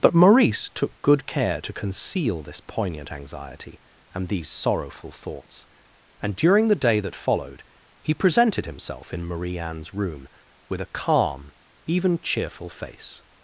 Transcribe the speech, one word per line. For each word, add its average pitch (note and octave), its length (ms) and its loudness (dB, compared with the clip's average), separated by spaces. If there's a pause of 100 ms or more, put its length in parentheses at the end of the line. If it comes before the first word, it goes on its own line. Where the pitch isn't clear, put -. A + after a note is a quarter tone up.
But - 140 6
Maurice F3+ 540 6
took - 320 -4
good C#3+ 260 2
care F#2 340 -2
to - 100 -8
conceal G2+ 720 -2
this D2+ 180 -12
poignant D#2+ 540 -6
anxiety C#2+ 680 -12 (340)
and F#2 140 -2
these E2+ 200 -2
sorrowful D#2 640 -2
thoughts, - 540 -12 (560)
and G2+ 140 -2
during G#3 320 4
the F#3+ 80 4
day A#2 240 2
that F#2 140 -6
followed, C#2 500 -2 (380)
he D3+ 120 0
presented G3 520 4
himself C#2 480 -8
in F2 120 -4
Marie F2 320 -4
Anne's E2 360 -6
room D#2+ 340 -4 (420)
with F#2 100 -2
a F#2 60 -4
calm, D2+ 680 0 (340)
even F3 360 2
cheerful F2+ 480 -4
face. - 520 -12 (220)